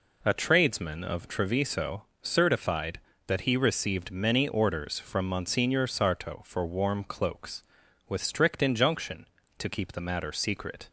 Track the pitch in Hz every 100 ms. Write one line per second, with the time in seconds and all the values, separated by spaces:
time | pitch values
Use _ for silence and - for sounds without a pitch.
0 | _ _ 110 98 - 170 156 - 82 78
1 | 87 87 - - 95 123 143 - 71 85
2 | _ _ - - 175 123 - 80 80 -
3 | _ _ - 95 - 127 127 - 104 92
4 | 87 92 107 123 139 107 107 80 73 -
5 | - 98 92 92 90 - 123 135 127 -
6 | 98 87 - - - - 85 92 98 101
7 | 98 - 90 - - - _ _ _ _
8 | _ 95 - - 160 - 139 113 135 165
9 | - - - _ _ _ - - 92 -
10 | 87 90 78 - - 101 - - -